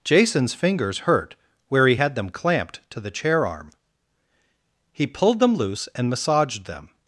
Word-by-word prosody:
Jason's 150 - +4
fingers 170 - -1
hurt - - 0 0.3
where 130 -1 +4
he 125 - +6
had 145 +2 0
them 100 -5 -5
clamped 170 - -2
to - - -12
the 105 -2 -10
chair 155 +9 +1
arm. 75 -4 -9 1.2
He 145 - -2
pulled 220 - +1
them 245 -2 +4
loose 100 - -4
and 125 0 -2
massaged 125 -4 0
them. 75 -4 -14
130 Hz, 160 wpm, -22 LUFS, 100-160 Hz, 1.2 s, he